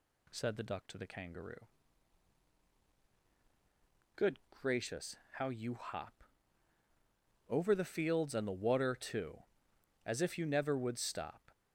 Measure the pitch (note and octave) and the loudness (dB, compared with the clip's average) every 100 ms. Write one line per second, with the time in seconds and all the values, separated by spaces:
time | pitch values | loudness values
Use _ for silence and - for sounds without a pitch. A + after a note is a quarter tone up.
0 | _ _ _ - B2 A2 G#2+ F#2+ - G2+ | _ _ _ -2 -2 -2 -4 -4 -6 -12
1 | F#2 - F2+ E2 F2+ - - _ _ _ | -10 -8 -8 -8 -10 -10 -16 _ _ _
2 | _ _ _ _ _ _ _ _ _ _ | _ _ _ _ _ _ _ _ _ _
3 | _ _ _ _ _ _ _ _ _ _ | _ _ _ _ _ _ _ _ _ _
4 | _ - - - _ - C3+ B2 - D#2+ | _ 2 2 2 _ -2 2 2 0 -6
5 | - - - - C3+ A#2 A2+ A#2 - G2 | -8 -12 -14 -4 -2 0 -4 -4 -4 -6
6 | - _ - _ _ _ _ _ _ _ | -6 _ -20 _ _ _ _ _ _ _
7 | _ _ _ _ - B2+ F3+ F#3+ F3 - | _ _ _ _ 0 2 4 2 2 0
8 | D#3+ E3 D3+ A#2 G#2 F#2 G#2+ C3 C3 B2 | 2 2 2 0 -2 0 4 4 4 0
9 | - A2+ D#2+ - - _ _ _ _ _ | -2 -2 -2 -8 -18 _ _ _ _ _
10 | - A#2+ F3 - D#3+ C#3+ D3 C#3 B2 A#2+ | -4 0 0 0 2 2 2 2 2 0
11 | - - D#2 - - _ _ | -2 -2 -6 -8 -20 _ _